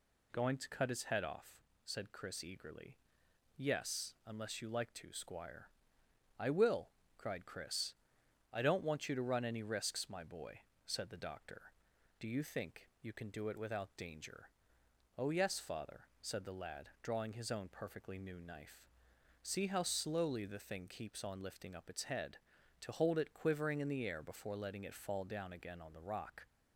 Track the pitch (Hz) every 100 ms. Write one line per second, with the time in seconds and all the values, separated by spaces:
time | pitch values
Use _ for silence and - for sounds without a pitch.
0 | _ _ _ 117 127 135 - - 127 120
1 | - 107 80 71 - - _ _ - -
2 | 101 - 98 - 82 95 78 - - -
3 | _ _ _ _ _ - 135 98 - -
4 | - - - 110 107 - 113 117 117 -
5 | - - - 90 85 - - - _ _
6 | _ _ _ - 117 160 226 120 - _
7 | _ - 110 90 - - 73 - - -
8 | _ _ _ _ _ - 131 175 156 151
9 | - 131 123 123 120 117 107 107 - -
10 | - 92 80 87 62 50 - _ - -
11 | 92 90 85 73 - - - _ _ _
12 | - _ 113 127 147 135 90 - - _
13 | 113 - 110 107 107 104 107 107 95 -
14 | 87 78 - - - _ _ - _ _
15 | _ - 135 165 190 - - 80 71 -
16 | - _ - 107 95 95 87 71 69 -
17 | - 113 110 110 113 110 92 - 101 101
18 | - 95 95 90 85 80 73 - - -
19 | - - - - - - 196 190 175 -
20 | 151 160 165 120 101 101 - 98 90 -
21 | 110 - 104 95 95 - 92 87 - -
22 | - 127 73 - _ - - - - -
23 | 165 160 147 - 160 151 151 147 143 139
24 | 110 80 80 - 107 101 101 101 95 -
25 | - 98 92 104 92 87 87 87 80 80
26 | 87 104 76 - - _ _